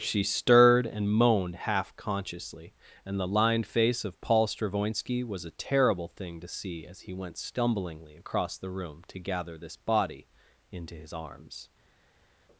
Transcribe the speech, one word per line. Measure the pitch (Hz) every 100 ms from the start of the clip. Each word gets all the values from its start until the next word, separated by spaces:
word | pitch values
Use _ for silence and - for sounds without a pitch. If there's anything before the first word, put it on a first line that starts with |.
She | - 104
stirred | 98 - - 120 123 123 120
and | 107 104
moaned | 107 120 107 90
half | 87 - 101 90
consciously.... | - - 98 95 87 - 80 85 _ - -
And | 98 98
the | 92
lined | 104 113 113
face | 110 120 113 123
of | 101 -
Paul | - 113 110
Stravoinski | - 104 101 107 107 - 123
was | 123 95
a | 82
terrible | - - 139 123 90 85
thing | - 92 85
to | 87
see | - 95 85
as | 76 92
he | -
went | 92 90 82
stumblingly | - - 120 107 90 80 78
across | 76 - 107 87 -
the | 95
room | 92 85 73 -
to | 95
gather | 90 90 87 80
this | 78 -
body | - 110 92 71 - _ _ _ _
into | 90 82
his | 82 78
arms. | 82 78 - 80 - - _ _ _ _ _ _ _ _